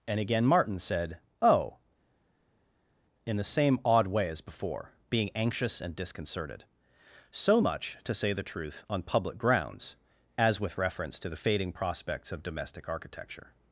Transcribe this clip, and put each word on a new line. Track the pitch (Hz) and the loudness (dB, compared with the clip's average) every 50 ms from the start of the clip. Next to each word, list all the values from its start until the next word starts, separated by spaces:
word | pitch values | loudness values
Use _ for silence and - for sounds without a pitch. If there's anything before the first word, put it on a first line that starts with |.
| _ | _
And | - 104 107 | -2 -2 -2
again | 107 104 113 113 117 | 0 2 2 4 4
Martin | 131 165 180 143 - 98 90 | 6 4 4 4 0 -4 -4
said | - - 98 87 87 82 78 - _ _ _ _ | -2 -2 -2 -2 -2 -4 -8 -14 _ _ _ _
'Oh!' | - 233 160 95 73 - - _ _ _ _ _ _ _ _ _ _ _ _ _ _ _ _ _ _ _ _ _ _ _ _ _ _ _ _ _ _ | 4 6 6 6 2 -4 -10 _ _ _ _ _ _ _ _ _ _ _ _ _ _ _ _ _ _ _ _ _ _ _ _ _ _ _ _ _ _
in | 117 110 | -4 -2
the | 104 101 | 0 0
same | - - 156 147 143 131 123 - | 0 2 4 4 4 4 4 4
odd | 120 113 113 104 95 | 4 6 6 4 4
way | 95 107 98 82 | 0 0 0 0
as | 80 78 | -4 -8
before, | - - - - 101 87 73 50 - - _ _ _ _ | -10 -14 -10 -6 -6 -4 -4 -6 -10 -14 _ _ _ _
being | 117 113 107 98 _ | 0 0 0 0 _
anxious | 110 110 120 117 - 131 113 - - | 0 0 0 0 0 -2 -2 -2 -4
and | - 87 80 | -4 -6 -6
disconcerted; | - 92 - - - 78 - - 90 80 71 53 - - _ _ _ _ _ _ _ _ - - - _ _ | -6 -6 -6 -6 -8 -8 -6 -6 -6 -6 -8 -10 -14 -16 _ _ _ _ _ _ _ _ -20 -20 -20 _ _
so | - - - - 214 240 | -8 0 4 4 6 6
much, | 185 98 78 - - - - - _ | 6 4 2 0 -6 -10 -10 -8 _
to | - 113 | -4 -2
say | - - 104 | 0 0 0
the | 101 95 | 0 -2
truth, | 92 - - 95 78 76 - - - - | -4 -6 -6 -6 -6 -6 -8 -12 -8 -4
on | 107 92 | -4 -4
public | 90 - - 113 90 85 - 113 | -2 0 0 0 0 0 -6 0
grounds, | - 120 127 101 73 53 50 - - - - _ _ _ _ _ _ _ _ - | 2 4 4 4 2 -4 -8 -12 -14 -14 -14 _ _ _ _ _ _ _ _ 4
as | 113 113 104 92 | 4 4 4 2
with | 104 87 - - | -2 -4 -2 -2
reference | 92 92 - - 85 71 - - | -2 -2 -2 -4 -6 -6 -6 -6
to | - 90 | -6 -8
the | 82 | -8
fading | - - 113 107 98 95 90 | -2 0 0 0 0 -2 -4
prospects | - - 95 90 85 - - - 76 69 - - | -4 -4 -4 -4 -4 -4 -4 -6 -6 -6 -6 -10
of | 92 78 78 | -10 -8 -8
domestic | 90 80 78 71 - - 85 - | -6 -6 -6 -6 -8 -10 -10 -8
architecture. | - 82 78 - 67 - 85 - - - - - - _ _ _ _ | -6 -6 -6 -8 -12 -14 -14 -14 -14 -16 -18 -18 -20 _ _ _ _